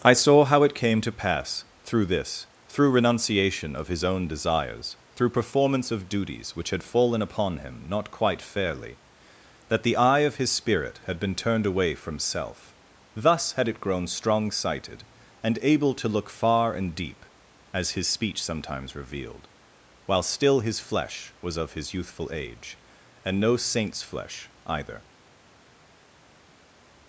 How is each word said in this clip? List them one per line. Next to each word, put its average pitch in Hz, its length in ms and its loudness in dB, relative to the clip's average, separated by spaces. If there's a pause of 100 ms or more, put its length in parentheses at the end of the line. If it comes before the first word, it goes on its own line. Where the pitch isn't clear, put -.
I 123 100 10
saw 147 320 8
how 143 180 6
it 143 100 4
came 113 280 2
to 113 100 -2
pass 87 520 -4 (200)
through 110 220 2
this, 85 420 -4 (200)
through 143 220 4
renunciation 110 840 2
of 73 120 -6
his 85 160 -2
own 92 240 0
desires, 76 720 -2 (180)
through 123 140 2
performance 131 640 0
of 95 180 -6
duties 87 460 -6
which 85 160 -6
had 92 100 -2
fallen 120 400 2
upon 98 360 -2
him 64 300 -12
not 101 220 -6
quite 98 320 0
fairly, 65 560 -4 (680)
that 110 160 2
the 117 120 2
eye 131 260 4
of 147 160 0
his 127 140 -2
spirit 80 540 -2
had 87 140 -6
been 95 160 -2
turned 113 320 0
away 92 260 2
from 76 240 -8
self; - 580 -8 (380)
thus 151 380 2
had 123 160 0
it 110 120 -4
grown 90 280 -2
strong 107 420 0
sighted - 540 -6 (400)
and 113 180 0
able 143 320 4
to 123 160 -4
look 104 220 0
far 117 420 2
and 90 220 -4
deep, 82 280 -8 (480)
as 92 200 -2
his - 160 -4
speech - 360 -4
sometimes 71 520 -8
revealed, 65 540 -12 (580)
while 92 160 2
still 139 380 4
his 107 180 -2
flesh - 640 -6
was 85 160 -4
of 80 160 -4
his 78 200 -8
youthful 87 400 -8
age, 62 460 -10 (440)
and 95 160 0
no 113 160 4
saint's 110 460 -4
flesh - 500 -12 (140)
either. 69 380 -8 (2000)